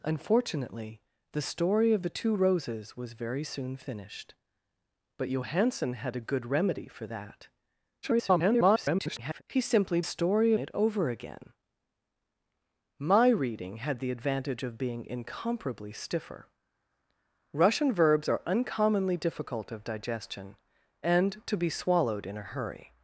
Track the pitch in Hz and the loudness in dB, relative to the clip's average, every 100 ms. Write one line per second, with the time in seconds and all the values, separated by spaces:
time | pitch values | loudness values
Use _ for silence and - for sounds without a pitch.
0 | - 156 - 226 240 156 127 113 110 110 | -2 -4 2 2 2 -4 -6 -8 -10 -12
1 | _ _ _ 147 - - 175 214 226 214 | _ _ _ -6 -6 -2 2 4 4 4
2 | 175 - 226 208 190 180 131 110 104 - | 0 -2 0 4 4 4 0 -6 -8 -10
3 | 120 113 117 131 151 - 127 131 - 107 | -10 -6 -4 -4 -4 -6 -6 -6 -8 -8
4 | 98 - - _ _ _ _ _ _ _ | -10 -14 -16 _ _ _ _ _ _ _
5 | _ - 131 131 117 160 240 - 135 120 | _ -6 -2 -2 0 2 2 2 -4 -2
6 | 127 120 113 135 120 143 190 127 98 - | -4 -4 -2 -2 0 2 2 0 -8 -12
7 | 107 110 104 - - _ _ _ _ _ | -8 -8 -8 -14 -20 _ _ _ _ _
8 | - 233 - 175 180 240 185 220 - 175 | 0 0 4 4 6 6 6 4 2 0
9 | - - 120 - - 269 - 220 196 175 | -2 -6 -8 -10 -2 -2 2 2 4 0
10 | 170 - 175 208 226 220 131 - 220 208 | 0 -2 2 4 4 2 0 0 0 2
11 | 147 117 78 - - _ _ _ _ _ | -2 -2 -8 -12 -16 _ _ _ _ _
12 | _ _ _ _ _ _ _ _ _ _ | _ _ _ _ _ _ _ _ _ _
13 | 143 202 247 214 131 107 92 110 131 127 | 2 6 6 4 0 -2 -8 -6 -4 -4
14 | 127 123 135 135 131 120 127 113 127 120 | -4 -2 -2 -2 -4 -4 -6 -4 -4 -4
15 | - 123 117 - 233 233 139 117 104 - | -6 -8 -8 -6 -4 -4 -4 -6 -10 -12
16 | - 165 - - - _ _ _ _ _ | -4 -4 -4 -16 -16 _ _ _ _ _
17 | _ _ _ _ _ 147 185 - 285 180 | _ _ _ _ _ 4 4 6 0 4
18 | 160 151 147 120 - 208 247 - 214 208 | 6 4 2 -2 0 -2 -2 2 2 4
19 | 190 175 170 - 151 117 107 107 113 110 | 2 0 -2 -4 -6 -6 -6 -8 -6 -6
20 | 113 113 - - 98 - _ _ _ _ | -4 -6 -8 -12 -12 -16 _ _ _ _
21 | 170 175 196 214 - 190 170 - - 180 | 2 4 2 -2 -4 -2 -2 -2 2 2
22 | 123 104 92 104 104 131 110 - - _ | 2 0 -4 -8 -8 -6 -6 -8 -16 _